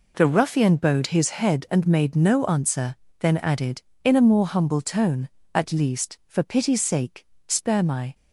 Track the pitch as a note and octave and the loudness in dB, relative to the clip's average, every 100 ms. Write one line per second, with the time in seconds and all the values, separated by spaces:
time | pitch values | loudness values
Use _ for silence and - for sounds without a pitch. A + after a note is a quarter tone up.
0 | _ - D#3 E3 C#4 C#4 G#3 D#3+ D#3 C#3 | _ 0 2 4 2 2 2 4 2 0
1 | C#3 E3+ D3+ - A3 C#3+ - F#3 F3 E3 | 0 0 -2 -2 -2 -2 0 0 2 2
2 | D3 D3+ E3+ C4 - D#3 C3 - B2+ C3 | 2 2 2 2 0 -2 -2 -4 -6 -8
3 | - _ E3 D#3+ E3 C#3+ B2+ B2+ _ _ | -20 _ -2 0 -2 -2 -4 -6 _ _
4 | B3 C4 A#3 G#3+ F3+ F#3+ D#3+ D3 - G3 | 0 4 4 4 0 0 0 -2 -2 -2
5 | G#3+ C3 C3 - - E3+ D#3+ D#3 C#3+ B2+ | -2 -2 -6 -14 -4 -4 -2 -2 -2 -4
6 | - - _ - - B3+ C4 B3 - D#3 | -10 -12 _ -6 -2 -2 0 -2 -2 -4
7 | B2 - _ - _ - - G#3+ E3+ C3 | -4 -10 _ -20 _ -6 -2 0 0 -2
8 | B2+ - _ | -6 -12 _